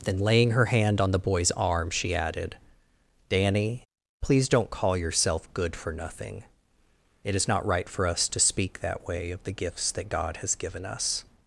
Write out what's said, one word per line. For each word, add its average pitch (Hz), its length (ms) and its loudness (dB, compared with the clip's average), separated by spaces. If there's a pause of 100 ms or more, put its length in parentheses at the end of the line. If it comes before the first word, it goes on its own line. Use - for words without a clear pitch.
Then, 95 160 -2
laying 113 320 4
her 120 140 4
hand 107 340 4
on 95 120 4
the 95 80 2
boy's 90 320 2
arm, 85 400 0
she 90 240 -2
added: 82 420 -4 (720)
"Danny, 104 540 2 (380)
please 135 280 4
don't 120 220 2
call 92 260 2
yourself 85 560 0
good 85 220 -2
for - 180 -8
nothing. - 500 -10 (800)
It 101 120 -2
is 95 120 0
not 101 180 0
right 90 220 0
for 92 200 -2
us 87 220 0
to - 100 -4
speak - 400 0
that - 280 -6
way 87 220 -4
of 90 140 -10
the - 80 -6
gifts - 400 -4
that 98 180 -8
God 82 280 -4
has - 200 -4
given 85 320 -8
us. - 380 -4 (220)